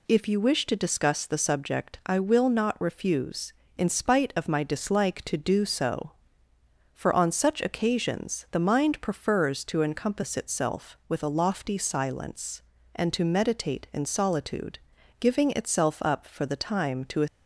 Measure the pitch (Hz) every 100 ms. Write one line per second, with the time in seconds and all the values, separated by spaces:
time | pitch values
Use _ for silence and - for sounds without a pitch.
0 | - 226 214 208 226 311 - 202 175 -
1 | 147 147 - 151 - 143 139 135 - -
2 | - 190 190 233 254 226 214 - 170 -
3 | 190 147 143 - - _ _ - 175 -
4 | - 262 277 - 170 147 147 147 - 202
5 | 196 - - 160 165 202 208 - 127 -
6 | - _ _ _ _ _ _ _ _ _
7 | 175 - 170 - 294 - - - 220 240
8 | - 120 - - - 170 175 254 302 294
9 | - - - 208 143 139 - 165 151 156
10 | 214 202 - - - - 123 - - -
11 | _ 160 151 151 180 196 - 196 - 135
12 | 135 131 - - - - _ _ _ -
13 | 170 - 170 180 226 226 156 131 - 151
14 | 143 - 196 160 - - - - _ _
15 | _ _ 240 254 285 - - - 156 -
16 | - 139 - - 139 139 - 202 151 131
17 | 131 156 151 _